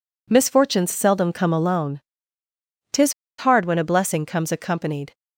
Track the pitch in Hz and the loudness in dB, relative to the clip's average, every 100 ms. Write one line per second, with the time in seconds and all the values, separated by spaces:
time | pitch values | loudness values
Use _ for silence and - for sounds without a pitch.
0 | _ _ _ 233 - 269 277 202 175 - | _ _ _ 2 4 2 2 0 -2 0
1 | 202 196 175 - 175 160 175 180 147 143 | 0 2 -2 0 0 0 0 -2 -4 -8
2 | _ _ _ _ _ _ _ _ _ - | _ _ _ _ _ _ _ _ _ 0
3 | 285 - _ - 262 247 175 170 160 180 | 0 0 _ -4 2 2 2 -2 2 0
4 | 190 165 156 170 160 165 - 170 160 143 | 0 -4 -4 -4 -4 -6 -4 -4 -4 -6
5 | 143 _ _ | -10 _ _